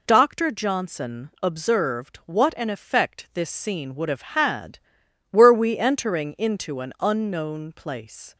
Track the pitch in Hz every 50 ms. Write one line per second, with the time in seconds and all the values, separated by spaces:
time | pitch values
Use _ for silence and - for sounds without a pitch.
0 | _ - 226 226 277 - - - 339 311 226 - 214 202 190 185 185 175 - -
1 | 139 120 120 117 123 - _ _ - 180 165 156 - 226 233 208 165 135 120 120
2 | 131 - - - _ - 165 202 254 320 - - 240 220 202 - - _ - 240
3 | 170 - _ - - _ _ 175 170 - - - - 214 196 165 139 131 131 139
4 | 160 151 139 - - - - 311 302 240 143 110 90 - - - _ _ _ _
5 | _ _ _ _ _ _ - 202 233 240 240 220 226 226 226 - 208 254 285 -
6 | - 226 180 160 147 147 - - 214 220 214 190 - - 143 127 127 135 - _
7 | - 208 214 220 220 208 190 165 156 156 156 156 156 160 - - - 156 135 117
8 | 110 110 - - - - _